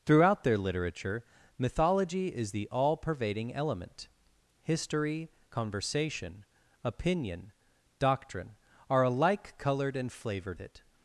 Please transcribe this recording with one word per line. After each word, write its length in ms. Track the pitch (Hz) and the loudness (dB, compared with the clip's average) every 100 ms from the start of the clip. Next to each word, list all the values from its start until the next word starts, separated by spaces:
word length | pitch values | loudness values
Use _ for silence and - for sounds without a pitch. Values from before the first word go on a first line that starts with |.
Throughout 380 | - 151 180 202 | 6 8 8 4
their 140 | 135 107 | 2 2
literature, 640 | 95 90 87 - 98 110 - - - - | 2 0 -2 -4 -6 -6 -10 -20 -20 -4
mythology 680 | 127 - 165 196 185 185 185 | -2 2 2 2 0 -2 -4
is 240 | - 107 | -2 -4
the 180 | 104 101 | -4 -4
all 240 | 123 143 | 0 0
pervading 580 | 156 160 147 110 101 113 | 0 -4 -2 -2 -2 -4
element; 540 | 135 151 98 87 - - _ _ _ _ _ | -4 -4 -4 -8 -14 -20 _ _ _ _ _
history, 680 | - 160 - 151 151 156 160 _ _ | -4 -4 -2 -2 -2 -4 -10 _ _
conversation, 920 | 120 110 98 - 147 156 - 90 95 - _ _ _ | -4 -2 -4 -2 -2 -2 -4 -10 -12 -20 _ _ _
opinion, 720 | 123 - 175 180 113 87 98 _ _ _ _ _ | -6 -2 -2 0 -2 -6 -12 _ _ _ _ _
doctrine, 560 | 135 135 - 95 98 107 _ - - | 2 2 -4 -10 -10 -16 _ -20 0
are 120 | 131 | 4
alike 540 | 127 123 165 202 - - | 4 4 2 2 -6 -4
colored 380 | 143 135 139 | -2 0 -2
and 160 | 135 123 | -2 -6
flavored 480 | - 117 98 95 87 | -6 -4 -4 -4 -8
it. 240 | - - _ _ | -12 -16 _ _